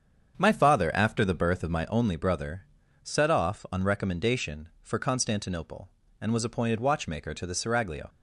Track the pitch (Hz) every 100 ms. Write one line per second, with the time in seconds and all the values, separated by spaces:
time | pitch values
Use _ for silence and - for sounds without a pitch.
0 | _ _ _ - 190 214 143 135 82 -
1 | 110 - 98 80 85 90 82 82 82 113
2 | 117 82 92 82 73 90 - _ _ _
3 | - - 151 147 85 98 - 92 95 101
4 | 101 87 110 127 - 76 78 _ - -
5 | - 127 - 104 - 87 78 69 - _
6 | _ _ 107 117 113 - 117 110 131 147
7 | - 76 78 73 87 87 113 120 101 73
8 | 55 _